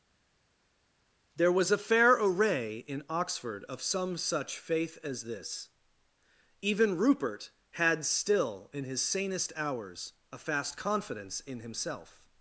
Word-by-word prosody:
There 175 +1 +5
was 185 +1 +3
a 205 - +6
fair 230 +4 +7
array 190 - +2
in 140 +1 -7
Oxford 160 - -3
of 130 0 -9
some 185 0 -1
such 180 - -2
faith 165 0 -2
as 130 -6 -6
this. 115 0 -8 0.9
Even 205 -2 +3
Rupert 265 +8 +1 0.2
had 165 -2 +3
still 205 +8 +1
in 140 -1 -6
his 130 -1 -2
sanest 190 -3 0
hours 120 - -5 0.2
a - - -12
fast 145 -2 -3
confidence 195 - -3
in 130 -4 -11
himself. 115 -1 -8
165 Hz, 125 wpm, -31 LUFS, 130-195 Hz, 0.9 s, fair